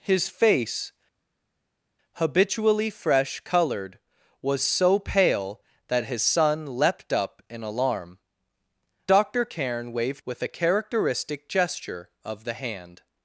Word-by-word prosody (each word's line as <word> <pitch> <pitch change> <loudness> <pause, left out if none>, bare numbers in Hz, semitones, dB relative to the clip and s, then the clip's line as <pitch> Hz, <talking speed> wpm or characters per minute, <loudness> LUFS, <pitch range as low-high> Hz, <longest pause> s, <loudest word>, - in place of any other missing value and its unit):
His 190 -2 +2
face, 190 - +2 1.2
habitually 215 +6 +2
fresh 135 -9 +1
coloured, 145 - -1 0.4
was 135 0 -1
so 185 +8 +4
pale 115 - +1 0.3
that 125 -1 0
his 120 -5 -3
son 155 -2 +3
leapt 125 -3 0
up - - -2
in 115 0 -11
alarm. 105 -5 -3 0.9
Doctor 205 +5 +4
Cairn 120 - -5
waved 125 +4 -3
with 125 -1 -7
a - - -1
characteristic 170 - -1
gesture 165 - -2
of 110 0 -9
the 115 - -4
hand. 100 -9 -9
135 Hz, 115 wpm, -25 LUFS, 115-190 Hz, 1.2 s, so